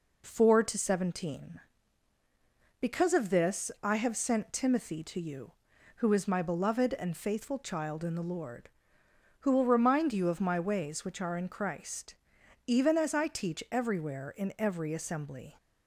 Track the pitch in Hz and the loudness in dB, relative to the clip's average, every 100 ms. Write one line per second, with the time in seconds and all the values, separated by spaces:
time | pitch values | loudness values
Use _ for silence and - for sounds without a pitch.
0 | _ _ - - 220 220 220 208 - 185 | _ _ -16 6 8 8 4 -2 -2 0
1 | 180 - 165 127 - 170 _ _ _ _ | 0 -4 -8 -8 -14 -18 _ _ _ _
2 | _ _ _ _ _ _ _ _ 233 - | _ _ _ _ _ _ _ _ -4 2
3 | 349 339 196 180 170 196 - - 208 214 | 4 4 4 4 2 0 -8 -6 -2 0
4 | 240 220 - 226 - - 262 247 - 160 | 0 -2 0 0 -2 -2 2 0 -2 -10
5 | 156 185 165 135 117 _ _ _ - - | -8 -8 -8 -10 -14 _ _ _ -20 -2
6 | 226 202 185 185 175 170 196 226 254 - | 2 2 2 0 0 0 0 2 0 0
7 | 175 160 208 214 - 277 - 170 156 160 | -6 -4 -4 -4 -4 -8 -6 -6 -6 -6
8 | 170 165 170 175 143 120 - _ _ _ | -4 -4 -4 -6 -8 -12 -18 _ _ _
9 | _ _ _ _ 277 262 247 240 240 285 | _ _ _ _ 2 4 6 6 6 4
10 | 320 208 175 170 185 175 175 208 147 156 | 2 2 0 2 0 0 0 -2 -4 -6
11 | 190 - 175 175 180 - 202 151 - - | -8 -6 -6 -4 -6 -6 -6 -6 -10 -12
12 | - - _ _ - _ - 240 269 320 | -14 -20 _ _ -20 _ 0 4 4 4
13 | 311 302 320 - 185 160 - 240 233 190 | 2 0 -2 -4 -6 -6 -4 -4 -2 -2
14 | 151 135 139 - 196 - 214 170 156 160 | -4 -8 -10 -6 -8 -2 -2 -2 -4 -6
15 | - 160 143 131 131 - _ _ | -6 -8 -8 -12 -14 -20 _ _